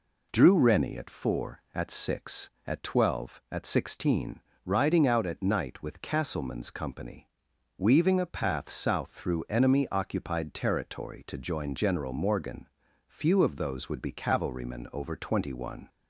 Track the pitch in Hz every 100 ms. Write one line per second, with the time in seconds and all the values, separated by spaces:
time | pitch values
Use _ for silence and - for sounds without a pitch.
0 | _ _ _ 107 156 196 120 95 64 58
1 | - - 120 82 52 - _ 85 85 -
2 | - - - - - _ - 76 - 123
3 | 104 60 64 - _ 85 - - - -
4 | 151 98 58 - _ _ - 104 147 170
5 | 139 120 92 80 95 101 67 - 76 -
6 | - 156 151 90 65 60 60 - 76 67
7 | 60 - _ _ _ _ _ - 104 143
8 | 170 185 180 - 104 78 - - 123 90
9 | 73 - 92 82 - 110 131 139 139 95
10 | 95 95 - 85 78 - 117 82 64 -
11 | 55 53 - 69 65 78 73 69 101 90
12 | 65 65 95 104 76 60 - _ _ _
13 | _ - 156 196 139 71 76 67 - 73
14 | 73 - - 87 80 64 62 62 62 -
15 | 69 80 - 107 78 64 60 55 - _